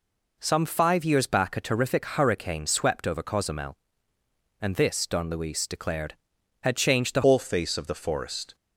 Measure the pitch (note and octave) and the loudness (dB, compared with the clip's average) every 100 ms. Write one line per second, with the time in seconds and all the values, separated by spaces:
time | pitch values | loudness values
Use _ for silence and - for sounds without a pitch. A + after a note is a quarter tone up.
0 | _ _ _ _ - D#3 D#3+ - E3+ F3+ | _ _ _ _ 0 0 0 2 2 2
1 | D#3 C#3+ B2 G2+ F#2 - - A2+ B2+ F3 | 2 2 4 2 2 -2 -2 0 2 0
2 | - - C3+ G2+ - D#2 D2+ - C3+ - | -2 2 2 2 -4 -6 -2 0 0 0
3 | F#2 D#2+ - G#2 - D2+ C#2 - _ _ | -4 -4 -2 -2 -2 -4 -6 -12 _ _
4 | _ _ _ _ _ _ G#2 F#2 D3 - | _ _ _ _ _ _ -4 2 0 0
5 | - F2 E2 E2 D#2+ D2+ - - - D#2+ | -2 -2 -2 -4 -4 -6 -6 -6 -4 -4
6 | D2+ - _ _ _ _ C3 B2 - B2+ | -6 -12 _ _ _ _ -4 0 2 2
7 | B2 C3+ C3+ C3 - F#2 D#2+ - D2+ - | 2 4 6 6 2 -4 -2 -6 -6 -6
8 | - D2 B1+ - - - _ | -4 -4 -4 -10 -12 -18 _